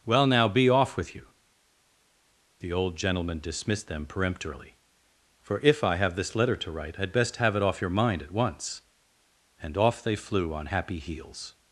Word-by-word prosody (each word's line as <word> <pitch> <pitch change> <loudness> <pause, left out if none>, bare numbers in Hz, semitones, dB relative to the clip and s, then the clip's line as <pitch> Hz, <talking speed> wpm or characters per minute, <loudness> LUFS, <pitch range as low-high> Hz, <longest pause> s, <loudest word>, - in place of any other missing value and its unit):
"Well, 130 +4 +5
now 120 -3 +6
be 130 +5 +5
off 130 +1 +4
with - - -5
you!" - - -17 1.3
the 90 -2 -7
old 90 -1 -1
gentleman 85 -2 -2
dismissed 100 +7 -4
them 75 -3 -7
peremptorily, 90 -7 -5 0.6
"for 100 - -4
if 150 0 +5
I 85 - +3
have 95 -1 0
this 100 - -4
letter - - +3
to - - -6
write 80 +3 -9
I'd 95 -1 -3
best 120 +1 +1
have 110 -3 +3
it 105 - +1
off 95 -2 +1
your 95 - -2
mind 105 -3 +1
at 75 - -15
once," - - -3 0.8
and 80 +2 -8
off 120 +2 +3
they 110 -2 -1
flew 95 -6 -3
on 75 -1 -8
happy - - -3
heels. - - -11
95 Hz, 185 wpm, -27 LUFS, 85-115 Hz, 1.3 s, now